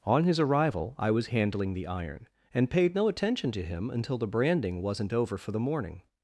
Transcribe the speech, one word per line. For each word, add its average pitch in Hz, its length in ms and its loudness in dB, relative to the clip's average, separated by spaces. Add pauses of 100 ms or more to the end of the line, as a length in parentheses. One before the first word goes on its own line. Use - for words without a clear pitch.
On 131 200 4
his 170 160 4
arrival, 143 580 2
I 110 140 2
was 113 160 2
handling 104 460 0
the 90 140 -6
iron, 85 400 -6 (260)
and 127 160 2
paid 175 260 2
no 208 120 2
attention 202 440 0
to 101 120 -4
him 87 260 -4
until 123 280 -2
the 113 100 -2
branding 110 540 0
wasn't 101 320 -2
over 113 240 0
for 101 160 -8
the 107 80 -2
morning. 117 420 -4 (220)